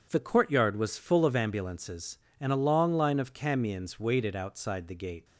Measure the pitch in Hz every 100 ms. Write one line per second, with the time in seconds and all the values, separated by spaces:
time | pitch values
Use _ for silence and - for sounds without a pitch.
0 | _ 165 - 240 - 135 110 104 110 -
1 | - 175 156 123 110 101 92 87 - 85
2 | - - _ _ 135 139 143 156 170 165
3 | 151 143 131 - 147 135 113 95 92 -
4 | 113 127 107 95 95 - - 95 85 87
5 | 92 85 _